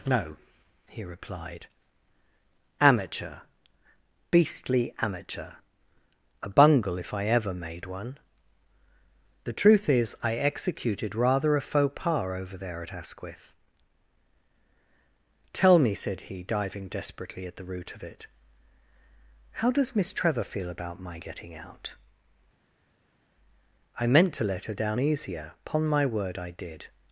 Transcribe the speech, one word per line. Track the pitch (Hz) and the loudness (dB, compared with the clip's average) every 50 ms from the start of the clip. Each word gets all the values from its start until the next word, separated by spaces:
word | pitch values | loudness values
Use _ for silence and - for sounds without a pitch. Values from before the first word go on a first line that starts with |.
| - | 0
"No," | 135 131 113 85 80 76 - _ _ _ _ _ _ _ _ _ | 0 0 0 0 -4 -12 -16 _ _ _ _ _ _ _ _ _
he | _ - 117 101 | _ -12 -10 -10
replied, | 87 85 - - - 98 87 82 80 82 85 - _ _ _ _ _ _ _ _ _ _ _ _ _ _ _ _ _ _ _ _ _ _ _ | -10 -12 -12 -12 -12 -10 -10 -10 -12 -12 -14 -16 _ _ _ _ _ _ _ _ _ _ _ _ _ _ _ _ _ _ _ _ _ _ _
"amateur, | 143 143 127 107 95 - - - 98 85 76 80 - _ _ _ _ _ _ _ _ _ _ _ _ _ _ _ _ _ | 6 6 6 6 0 -4 -8 -8 -8 -10 -12 -16 -20 _ _ _ _ _ _ _ _ _ _ _ _ _ _ _ _ _
beastly | - 175 160 - - - - - 127 127 120 - - | 4 4 4 4 -2 -6 -2 0 2 2 2 0 -2
amateur. | - - 107 95 87 90 - - - 80 85 - - _ _ _ _ _ _ _ _ _ _ _ _ _ _ _ _ | -4 -2 -2 -2 -6 -10 -10 -10 -10 -10 -10 -14 -20 _ _ _ _ _ _ _ _ _ _ _ _ _ _ _ _
A | - 104 | -12 4
bungle, | 98 135 147 156 156 127 104 98 90 | 8 8 10 10 8 6 4 0 -4
if | 92 87 - - | -4 -6 -6 -4
I | 101 101 | -2 2
ever | 107 117 120 107 101 90 | 4 2 2 2 0 -6
made | 90 85 82 82 87 87 | -6 -8 -10 -10 -10 -10
one. | 92 92 95 104 123 139 - _ _ _ _ _ _ _ _ _ _ _ _ _ _ _ _ _ _ _ _ _ _ _ _ _ | -10 -8 -8 -8 -10 -12 -14 _ _ _ _ _ _ _ _ _ _ _ _ _ _ _ _ _ _ _ _ _ _ _ _ _
The | 123 117 | -8 -6
truth | - - 208 220 202 - - | 6 8 8 8 8 6 2
is, | 135 123 117 113 - - - | 2 4 2 0 -2 -4 -4
I | 117 113 | -4 -2
executed | 127 143 143 - - - 185 143 - - 123 101 - 113 101 98 | 0 -2 -2 -2 0 -4 -4 -4 -2 -4 -4 -2 -2 -4 -4 -2
rather | 110 120 127 131 139 143 151 147 | 2 2 2 2 2 2 0 0
a | 143 | 0
faux | - - - 147 143 139 - | -2 0 2 2 2 2 0
pas | - - 175 165 131 95 92 92 | -2 -2 0 0 0 0 -2 -4
over | 92 95 92 95 | -6 -6 -8 -10
there | 85 95 90 85 85 | -10 -8 -8 -8 -8
at | 85 - 95 | -8 -8 -10
Asquith. | 90 87 - - - - 87 - - - - _ _ _ _ _ _ _ _ _ _ _ _ _ _ _ _ _ _ _ _ _ _ _ _ _ _ _ _ _ _ _ _ _ _ _ _ _ _ _ _ - | -10 -10 -12 -12 -12 -12 -14 -14 -16 -20 -20 _ _ _ _ _ _ _ _ _ _ _ _ _ _ _ _ _ _ _ _ _ _ _ _ _ _ _ _ _ _ _ _ _ _ _ _ _ _ _ _ -2
Tell | - 190 190 180 | 4 8 8 8
me," | 165 135 110 98 | 8 8 4 2
said | - - 117 95 92 | 0 -4 -4 -6 -6
he, | - - 98 92 90 | -8 -10 -10 -10 -4
diving | - 113 104 101 95 - 101 98 | -2 -2 -2 -2 -2 -4 -8 -8
desperately | 92 - 98 - - - - 92 - - - 92 | -6 -6 -6 -6 -8 -10 -12 -12 -12 -10 -10 -10
at | 90 - | -10 -10
the | - 92 | -10 -8
root | 90 92 90 87 - - | -8 -6 -8 -8 -10 -14
of | 104 - | -12 -14
it, | 82 73 _ - - _ _ _ _ _ _ _ _ _ _ _ _ _ _ _ _ - - - - - - _ - | -14 -14 _ -20 -20 _ _ _ _ _ _ _ _ _ _ _ _ _ _ _ _ -20 -20 -20 -20 -20 -20 _ -16
"how | - - 220 247 | -8 -2 0 0
does | 247 285 269 - - | 2 2 0 2 0
Miss | 220 175 - - | 0 0 0 -2
Trevor | - - 170 143 123 104 | 0 0 0 2 0 -4
feel | - - 104 90 87 | -4 -4 -6 -6 -6
about | 87 - 87 87 87 87 | -6 -6 -8 -8 -8 -8
my | 92 90 85 | -10 -10 -10
getting | 82 82 82 80 - - 87 82 | -10 -12 -12 -12 -12 -14 -14 -14
out? | 80 80 95 - - - - - _ _ _ _ _ _ _ _ _ _ _ _ _ _ _ _ _ _ _ _ _ _ _ _ _ _ _ _ _ _ _ _ _ _ _ _ _ _ _ _ | -14 -14 -16 -16 -14 -14 -16 -16 _ _ _ _ _ _ _ _ _ _ _ _ _ _ _ _ _ _ _ _ _ _ _ _ _ _ _ _ _ _ _ _ _ _ _ _ _ _ _ _
I | - 120 | -2 2
meant | 117 127 151 190 175 - | 4 6 6 4 4 0
to | - 120 | -2 -2
let | 98 95 90 - | -2 -2 -4 -6
her | - 104 | -8 -4
down | 98 110 107 107 120 | -4 -2 -2 0 0
easier; | 135 151 151 139 - - 90 78 78 76 - _ _ | 0 0 0 -2 -4 -8 -8 -8 -10 -12 -16 _ _
'pon | - - 156 156 | -4 -2 0 0
my | 156 151 147 143 | 2 2 2 2
word, | 131 113 107 98 92 90 92 | 0 0 -2 -4 -4 -6 -6
I | 90 87 | -8 -10
did." | 87 - 95 85 80 76 - - _ _ _ _ | -8 -10 -10 -10 -10 -14 -16 -18 _ _ _ _